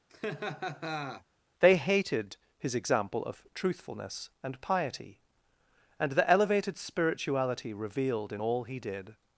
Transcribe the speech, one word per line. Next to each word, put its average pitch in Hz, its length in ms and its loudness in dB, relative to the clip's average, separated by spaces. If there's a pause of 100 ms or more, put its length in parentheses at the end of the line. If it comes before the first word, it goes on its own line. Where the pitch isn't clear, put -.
(1600)
They 185 160 10
hated 143 600 0 (220)
His 127 160 -4
example 113 500 0
of - 180 -8 (120)
truthfulness - 760 -6 (140)
and 135 180 -8
piety 131 560 -4 (800)
and 147 140 0
the - 160 4
elevated 196 480 4
spirituality 131 960 -2
revealed 107 580 -2
in 104 120 -6
all 120 240 -2
He 127 160 -8
did. 98 340 -8 (240)